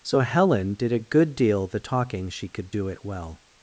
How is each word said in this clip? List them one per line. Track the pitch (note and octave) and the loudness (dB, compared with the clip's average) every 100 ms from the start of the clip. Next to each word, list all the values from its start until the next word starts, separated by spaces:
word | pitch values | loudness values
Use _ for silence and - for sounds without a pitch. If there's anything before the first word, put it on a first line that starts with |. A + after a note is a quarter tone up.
So | - C3+ | 2 2
Helen | A#2+ B2+ F#3+ A2+ F#2+ | 2 4 4 4 0
did | G2+ A#2+ | -2 0
a | A#2+ | 0
good | A2+ D3+ E3 | 2 2 2
deal | C3+ A#2 G2+ F#2+ | 2 2 2 0
the | G#2+ | -4
talking; | - B2+ B2 F#2+ F#2 | -2 -2 -2 -4 -8
she | - F#2+ | -8 -10
could | - F2+ | -8 -6
do | G#2 F#2+ | -4 -4
it | F2 | -6
well. | G2+ F#2+ E2 E2 _ _ | -8 -8 -10 -14 _ _